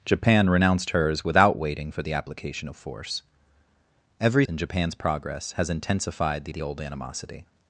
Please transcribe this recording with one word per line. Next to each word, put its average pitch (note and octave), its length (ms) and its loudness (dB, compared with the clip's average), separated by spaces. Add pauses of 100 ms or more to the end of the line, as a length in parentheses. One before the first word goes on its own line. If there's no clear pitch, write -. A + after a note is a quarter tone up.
Japan G#2 440 4
renounced F#2 420 4
hers D#2 320 0
without F#2+ 340 6
waiting D2+ 340 -6
for - 100 -8
the D2+ 120 -6
application D2 540 -8
of C2+ 80 -14
force. - 480 -12 (960)
Every A#2+ 280 4
in E2 100 -6
Japan's E2+ 360 -2
progress D2 600 -4
has F2 160 -2
intensified D#2 760 -2
the D2+ 100 -10
the C#2+ 100 -8
old D2 200 -8
animosity. C2+ 640 -12 (240)